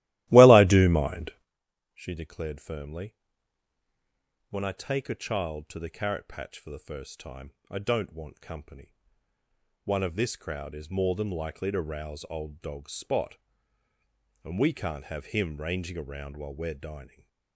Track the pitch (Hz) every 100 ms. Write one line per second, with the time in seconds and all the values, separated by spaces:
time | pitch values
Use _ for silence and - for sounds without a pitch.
0 | _ _ _ 120 127 110 95 98 92 82
1 | 71 - 80 - _ _ _ _ _ -
2 | - 82 80 - 80 73 - 76 71 80
3 | 104 _ _ _ _ _ _ _ _ _
4 | _ _ _ _ _ 101 98 92 - 135
5 | - 120 - 107 82 76 78 82 80 -
6 | 104 95 - - - - - 71 - 73
7 | 65 - - 65 69 _ _ 101 101 120
8 | 98 80 76 - - 80 - 69 - _
9 | _ _ _ _ _ _ _ _ - 98
10 | 92 87 120 - - 71 73 76 76 95
11 | 92 90 107 85 78 - 95 101 78 76
12 | 76 73 - 80 78 73 78 71 71 -
13 | - 127 67 - _ _ _ _ _ _
14 | _ _ _ _ 73 92 151 - 87 73
15 | - 76 - 107 87 73 78 92 85 85
16 | 69 71 71 73 73 71 82 69 76 73
17 | 65 _ _ _ _